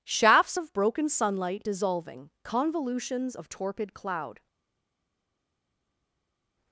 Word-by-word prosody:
Shafts - - +6
of 335 -4 -5
broken 230 +10 +1
sunlight 200 -5 -1
dissolving 180 - -4
Convolutions 255 -2 -2
of 165 - -13
torpid 195 +1 -7
cloud. 180 -5 -7
210 Hz, 80 wpm, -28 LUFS, 190-255 Hz, -, Shafts